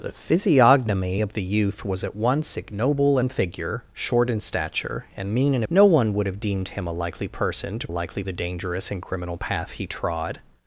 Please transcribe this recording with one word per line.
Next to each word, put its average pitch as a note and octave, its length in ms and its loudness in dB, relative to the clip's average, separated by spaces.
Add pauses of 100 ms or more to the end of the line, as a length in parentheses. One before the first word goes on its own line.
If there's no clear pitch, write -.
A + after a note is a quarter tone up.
The - 100 -8
physiognomy A#2+ 1080 4
of G#2+ 140 -2
the G2+ 100 -4
youth G2+ 400 0
was F#2+ 220 -2
at F#2+ 100 -8
once B2 400 0
ignoble C#3 640 0
in B2+ 100 2
figure, F2+ 640 -4
short A#2+ 380 2
in A2 100 -2
stature, - 640 -4 (100)
and G2+ 200 -4
mean C#3 180 4
in B2 180 2
no G3 160 6
one B2+ 260 6
would G2 140 0
have G2 160 -4
deemed G2 280 -2
him F#2+ 160 -6
a E2+ 60 -4
likely E2+ 360 -4
person G2 500 -2
to - 100 -6
likely E2+ 360 -4
the F#2+ 120 -4
dangerous F2+ 580 -2
and F#2 100 -4
criminal F2 360 -6
path E2+ 340 -4
he G2 140 -6
trod. E2+ 560 -4 (240)